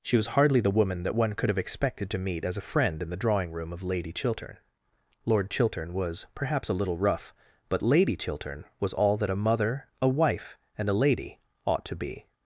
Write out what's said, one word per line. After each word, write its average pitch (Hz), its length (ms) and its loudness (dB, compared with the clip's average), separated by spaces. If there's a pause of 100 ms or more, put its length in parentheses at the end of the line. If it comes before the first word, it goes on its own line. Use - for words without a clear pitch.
She - 140 2
was 107 100 2
hardly 139 340 4
the 104 100 4
woman 95 320 2
that 87 120 -2
one 110 180 2
could - 160 0
have 98 100 0
expected 101 500 -2
to 104 80 -2
meet 92 260 -2
as 92 140 -2
a 101 100 -8
friend 87 360 0
in 82 60 -6
the 92 120 -6
drawing 101 300 0
room 82 200 -6
of 87 120 -8
Lady 90 280 -2
Chiltern. - 460 -4 (680)
Lord 101 260 2
Chiltern 87 420 0
was 90 400 -2
perhaps 139 360 -4
a 98 60 2
little 90 220 0
rough, 90 360 0 (360)
but 92 140 0
Lady 143 320 4
Chiltern 73 500 -6 (140)
was 95 140 -2
all 101 240 4
that 107 120 0
a 95 60 0
mother, 110 520 0 (140)
a 131 80 4
wife, 131 480 0 (200)
and 104 120 0
a 101 100 2
lady 135 400 0 (280)
ought 85 180 0
to - 100 -6
be. 85 300 -8 (200)